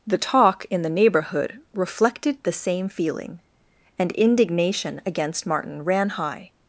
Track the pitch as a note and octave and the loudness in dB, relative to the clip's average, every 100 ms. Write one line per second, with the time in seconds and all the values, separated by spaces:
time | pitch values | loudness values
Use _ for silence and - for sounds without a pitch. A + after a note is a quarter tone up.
0 | - F#3 - C4 G#3 F#3+ - F#3 E3 E3 | -2 -2 2 6 6 4 -4 -2 -2 4
1 | A3 E3 D3+ D3+ - A#3+ _ G3+ F3+ - | 4 4 0 -4 -4 -8 _ -4 -4 2
2 | A3+ - D4 C#4 - - - F3+ G3 - | 0 2 -4 -2 -6 -4 -4 -4 -4 -4
3 | D#3+ - - F3 _ _ _ _ _ - | -4 -4 -12 -16 _ _ _ _ _ -4
4 | F3+ - A3 A#3+ F#3 F3 F3 G3+ D#3 C#3+ | -2 2 4 4 4 2 0 -2 -6 -6
5 | F#3+ E3 D#3 E3 F3+ D3+ - D3 D3+ F#3+ | -6 -4 -4 -4 -4 -4 -4 -8 -2 0
6 | G3 F#3+ D3+ A2+ - _ | 0 -4 -6 -8 -16 _